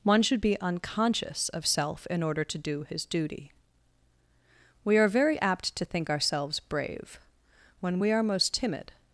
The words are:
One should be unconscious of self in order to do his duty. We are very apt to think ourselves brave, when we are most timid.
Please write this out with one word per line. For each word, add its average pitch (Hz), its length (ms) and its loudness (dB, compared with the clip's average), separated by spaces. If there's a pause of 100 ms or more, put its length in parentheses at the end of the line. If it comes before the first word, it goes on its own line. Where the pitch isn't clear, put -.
One 208 180 6
should 220 200 2
be 202 180 2
unconscious 185 880 -2
of 165 180 -4
self 151 400 -2
in 175 160 -2
order 156 200 0
to - 140 -6
do 151 320 -4
his 160 160 -6
duty. 151 460 -4 (1300)
We 214 140 4
are 214 100 8
very 269 340 2
apt 190 340 -2
to 180 100 -4
think 165 240 -4
ourselves 147 500 -2
brave, - 600 -6 (600)
when 180 180 -2
we 202 140 2
are 220 100 2
most 202 320 0
timid. - 380 -4 (220)